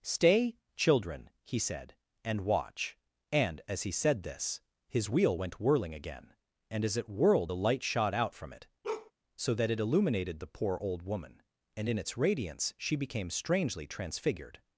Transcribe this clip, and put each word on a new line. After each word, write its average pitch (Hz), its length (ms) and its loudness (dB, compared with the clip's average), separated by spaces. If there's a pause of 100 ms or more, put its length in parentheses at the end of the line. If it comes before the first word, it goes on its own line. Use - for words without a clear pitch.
"Stay, 226 520 4 (200)
children," 85 540 2 (140)
he - 160 -2
said, 71 340 -4 (300)
"and 110 180 0
watch." 90 560 -2 (340)
And, 101 360 2
as 95 160 -4
he 101 80 -2
said 113 320 0
this, - 360 -6 (300)
his 104 220 0
wheel 120 280 4
went 90 240 -6
whirling 104 360 0
again; 76 400 -12 (340)
and 107 160 -2
as 107 120 0
it 113 120 -4
whirled 101 420 2
a 90 60 -2
light 110 260 2
shot 107 320 0
out 107 220 -2
from - 180 -12
it, - 140 -18 (680)
so - 180 -2
that 113 180 2
it 110 100 0
illuminated 110 580 2
the 76 80 -10
poor 98 300 -2
old 90 260 -4
woman, 90 400 -8 (320)
and 107 140 -4
in 110 100 0
its - 180 -6
radiance 120 600 -2
she - 180 -2
became 120 340 -6
strangely 156 560 -2
transfigured. 85 760 -4 (160)